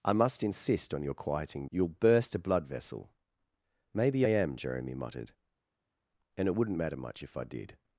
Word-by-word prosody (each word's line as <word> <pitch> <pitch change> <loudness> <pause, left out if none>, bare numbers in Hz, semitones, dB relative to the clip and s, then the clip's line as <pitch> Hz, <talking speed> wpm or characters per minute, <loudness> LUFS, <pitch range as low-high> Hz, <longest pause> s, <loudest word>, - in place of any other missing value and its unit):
I 100 - +3
must 115 +4 +4
insist 105 -2 +1
on 70 - -5
your 70 -1 -3
quieting; 75 -1 -5
you'll 90 -2 0
burst 115 +1 +5
a 90 - -5
blood 90 -6 +2
vessel." - - -9 0.8
"Maybe 130 +4 +3
am," 100 -10 +3
Jeremy 65 0 -5
muttered; 65 -2 -9 1.0
"and 95 0 +1
it 90 - +3
wouldn't 110 -6 0
matter 80 -4 -2
much 65 -1 -10
if - - -13
I - - -5
did. - - -12
90 Hz, 175 wpm, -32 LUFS, 70-110 Hz, 1.0 s, burst